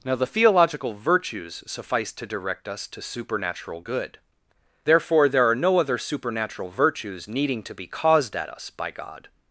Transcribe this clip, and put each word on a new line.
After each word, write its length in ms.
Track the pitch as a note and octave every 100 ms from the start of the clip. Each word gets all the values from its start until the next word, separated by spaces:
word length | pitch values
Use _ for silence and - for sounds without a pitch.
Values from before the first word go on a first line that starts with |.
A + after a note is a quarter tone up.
Now 120 | C3
the 120 | B2+ B2
theological 640 | G#3+ A3+ F#3 E3+ C#3+ B2+
virtues 680 | G#2 A#2+ F3+ - G#2+ E2+ - -
suffice 440 | - - A#2+ A2+
to 120 | -
direct 420 | A2 G#2 F#2+ F2+ -
us 200 | G2+ -
to 140 | -
supernatural 800 | - A#2+ A#2 G#2+ F2+ F2 - E2+
good. 380 | F2 B2+ F#2 - _ _ _ _ _ _
Therefore 420 | - E3 - D#3+ C#3+
there 200 | C3 A#2+
are 80 |
no 240 | A#2 F3 F#3
other 180 | C#3 B2
supernatural 720 | - C#3+ B2 A2+ A2 - F#2
virtues 580 | G2 D3+ - G#2+ F#2 F#2
needing 360 | B2 C#3+ A#2+
to 120 | -
be 120 | G2 F2+
caused 480 | - D#3+ D#3+ A#2+
at 140 | F#2+ D2+
us 220 | - -
by 220 | - E2+
God. 360 | - D2 D#2 - _ _